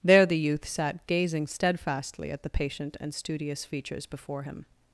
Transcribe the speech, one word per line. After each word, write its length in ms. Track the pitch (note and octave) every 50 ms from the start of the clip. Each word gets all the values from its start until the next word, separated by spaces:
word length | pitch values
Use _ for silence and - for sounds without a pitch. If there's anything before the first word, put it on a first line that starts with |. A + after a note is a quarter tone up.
| -
There 220 | F3 F#3+ G3 F#3+
the 120 | E3+ E3+
youth 300 | D#3+ D#3 D3 D3 D3+ -
sat 400 | - - - D#3 D3 C#3 F3 -
gazing 400 | - F3 F3 F3+ E3+ D#3+ D#3 D3+ D3
steadfastly 840 | - - - F3+ F3+ F3 - E3 C#3 C3+ C#3+ - - - - -
at 120 | C#3+ C#3+
the 80 | - D3
patient 460 | - - D3 C#3+ - - D3 D3 - -
and 140 | - D3+ D3
studious 500 | - - - D#3 D3+ D3+ D3 C#3+ C#3 -
features 420 | - - C#3 - - - - -
before 380 | - - C#3+ - - C#3+ C#3
him. 240 | C#3 C#3 C#3+ - - _ _ _ _ _